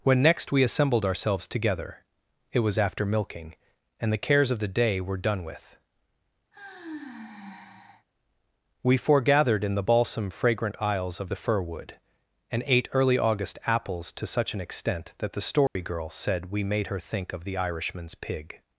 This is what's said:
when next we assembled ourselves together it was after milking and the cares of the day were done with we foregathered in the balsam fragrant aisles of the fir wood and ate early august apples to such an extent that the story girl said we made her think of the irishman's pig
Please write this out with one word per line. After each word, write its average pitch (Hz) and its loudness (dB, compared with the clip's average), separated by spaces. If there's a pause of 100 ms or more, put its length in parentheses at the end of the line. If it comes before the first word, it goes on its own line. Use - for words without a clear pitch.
when 131 6
next - 2
we 139 6
assembled 123 4
ourselves 95 0
together 101 -2 (520)
it 127 2
was 110 2
after 101 0
milking 98 -4 (460)
and 110 0
the 107 2
cares 143 2
of 120 0
the 107 -2
day 101 0
were 95 -4
done 95 -2
with - -14 (3000)
we 127 4
foregathered 139 4
in 101 2
the 98 0
balsam 113 2
fragrant 117 0
aisles 95 -2
of 92 -6
the 101 -2
fir 104 0
wood 82 -10 (560)
and 123 -2
ate 127 4
early 131 4
august 110 0
apples 98 -2
to - -6
such - 0
an 101 -4
extent - -4
that 104 -4
the 101 -4
story 135 2
girl 85 -6
said 92 -2
we 101 -2
made 101 -2
her 98 -4
think 92 -6
of 85 -10
the 95 -6
irishman's 87 -4
pig 78 -10 (180)